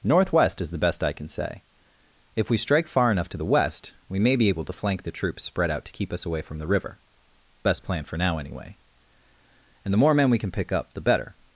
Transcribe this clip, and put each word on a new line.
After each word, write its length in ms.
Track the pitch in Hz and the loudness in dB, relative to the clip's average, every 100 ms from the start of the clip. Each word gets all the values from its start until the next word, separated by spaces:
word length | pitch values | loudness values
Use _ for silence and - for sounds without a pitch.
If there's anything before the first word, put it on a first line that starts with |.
"Northwest 580 | 104 165 185 165 113 - | 4 2 4 4 4 2
is 100 | 80 | -4
the 60 | 82 | 0
best 260 | 85 - | 0 0
I 100 | 78 | -4
can 140 | 73 76 | -4 -10
say. 360 | - 80 - _ _ _ _ _ _ _ | -6 -6 -8 _ _ _ _ _ _ _
If 140 | - 107 | -4 0
we 80 | 113 | 0
strike 300 | - 147 165 | 2 2 2
far 240 | 135 123 | 2 4
enough 180 | 98 85 | 2 -2
to 80 | 80 | -4
the 80 | |
west, 480 | 85 139 73 - - - _ | 0 2 2 -4 -12 -18 _
we 100 | 95 | 0
may 160 | 113 | 2
be 140 | 131 107 | 4 2
able 160 | 82 | 2
to 80 | 76 | -4
flank 300 | - 104 92 | -4 -2 -2
the 80 | - | -6
troops 320 | - 92 - | -4 -4 -4
spread 260 | - - 85 | -6 0 0
out 160 | 76 | 0
to 60 | - | -6
keep 220 | - 98 | -8 -4
us 120 | 90 | -4
away 160 | 87 80 | -4 -4
from 160 | - 80 | -6 -8
the 100 | 78 | 0
river. 320 | 101 - - _ _ _ _ _ _ | 0 0 -14 _ _ _ _ _ _
Best 220 | 101 90 | -2 0
plan 220 | - 85 | -2 -6
for 120 | 73 82 | -6 -2
now, 200 | 90 80 | -2 -2
anyway. 400 | 69 67 - 98 _ _ _ _ _ _ _ _ _ _ | -6 -12 -14 -20 _ _ _ _ _ _ _ _ _ _
And 100 | 101 | 0
the 40 | 101 | 4
more 160 | 147 | 4
men 160 | 147 135 | 4 4
we 100 | 117 | 2
can 120 | 101 | 0
pick 200 | 101 90 | -4 -2
up, 220 | 90 - | -4 -4
the 80 | - | -4
better." 340 | - 95 - - _ | 0 0 -2 -16 _